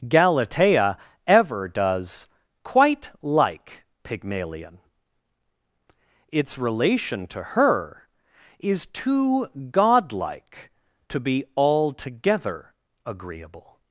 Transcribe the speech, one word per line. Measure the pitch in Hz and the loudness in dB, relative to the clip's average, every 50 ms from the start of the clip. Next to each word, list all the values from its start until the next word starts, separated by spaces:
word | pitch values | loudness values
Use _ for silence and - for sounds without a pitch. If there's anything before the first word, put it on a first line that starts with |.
| 123 | -2
Galatea | 120 135 160 175 185 165 135 117 - - - 180 208 185 120 101 101 92 - - _ _ _ _ | 4 6 6 6 6 4 2 0 -2 2 2 4 4 4 4 4 2 0 -4 -12 _ _ _ _
ever | - 190 226 220 156 120 101 95 | 6 6 6 6 4 -4 -8 -8
does | 92 90 104 98 95 95 92 92 87 - - - _ _ _ _ _ _ _ _ | -6 -2 0 0 2 0 0 -4 -8 -14 -16 -20 _ _ _ _ _ _ _ _
quite | - - 254 277 294 294 285 - - - _ | 2 4 4 4 4 2 -4 -8 -20 -20 _
like | - 147 147 156 135 98 82 - _ - - - _ _ _ _ _ | -6 0 4 4 4 2 0 -8 _ -20 -20 -20 _ _ _ _ _
Pygmalion: | - 117 104 - 98 98 95 90 82 80 80 82 82 85 92 _ _ _ _ _ _ _ _ _ _ _ _ _ _ _ _ _ _ _ _ _ _ _ _ _ _ _ _ _ _ | -10 -10 -8 -6 -6 -4 -4 -4 -6 -8 -12 -14 -16 -18 -20 _ _ _ _ _ _ _ _ _ _ _ _ _ _ _ _ _ _ _ _ _ _ _ _ _ _ _ _ _ _
its | - 151 143 - - | -4 -4 -4 -4 -6
relation | 135 127 117 113 110 123 180 247 233 - - 135 101 92 | -4 -4 -4 0 0 0 0 0 0 -2 -6 -8 -8 -8
to | - - 101 90 | -10 -10 -12 -12
her | - - 226 277 269 147 98 82 73 - - _ _ _ _ _ _ _ _ - - _ _ | -4 2 2 4 4 2 0 -4 -10 -16 -20 _ _ _ _ _ _ _ _ -20 -20 _ _
is | - 202 196 175 - | -4 -2 -2 -2 -4
too | - - - - 262 277 269 269 262 262 269 240 - _ 139 135 127 | -12 -14 -6 -4 -2 0 0 2 2 0 0 -2 -6 _ -14 -14 -2
godlike | - 185 202 226 240 247 196 135 110 95 87 76 73 71 _ _ - - - _ _ _ _ _ _ _ _ _ | 0 2 2 4 2 2 0 -2 -8 -6 -6 -8 -8 -12 _ _ -20 -20 -20 _ _ _ _ _ _ _ _ _
to | - 139 | -8 -6
be | 120 135 131 135 139 _ _ | -4 -2 -4 -4 -4 _ _
altogether | 139 139 147 151 151 156 151 139 - - 139 123 117 - 190 214 196 - 101 87 78 - - _ _ _ _ _ _ _ | 0 2 2 2 0 0 -2 -6 -8 -14 -14 -14 -4 -2 -2 -2 0 -2 -6 -8 -8 -14 -20 _ _ _ _ _ _ _
agreeable. | 123 104 90 92 87 82 80 80 78 85 90 _ _ _ _ _ _ | -12 -12 -12 -12 -12 -12 -14 -14 -16 -18 -20 _ _ _ _ _ _